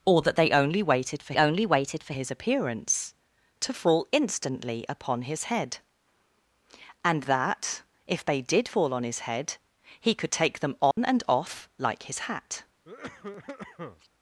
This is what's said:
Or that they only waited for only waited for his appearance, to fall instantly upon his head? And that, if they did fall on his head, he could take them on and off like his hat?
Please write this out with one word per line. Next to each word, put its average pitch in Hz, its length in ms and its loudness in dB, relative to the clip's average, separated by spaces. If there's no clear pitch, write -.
Or 175 180 8
that 151 120 2
they 165 160 6
only 147 300 4
waited 143 400 0
for - 160 -12
only 156 280 4
waited 151 380 0
for - 120 -10
his 135 180 -6
appearance, 143 840 -2
to - 140 -4
fall 165 380 4
instantly 131 760 -2
upon 123 340 -4
his 147 220 -6
head? 175 340 -4
And 160 200 2
that, 135 580 -2
if - 180 -4
they 139 160 0
did 165 280 2
fall 151 280 0
on 123 100 -2
his 120 160 -6
head, 123 380 -6
he - 140 2
could - 180 -4
take - 280 0
them 143 200 -2
on 143 240 2
and 254 240 2
off - 400 -2
like 117 260 -4
his - 260 -8
hat? - 340 -10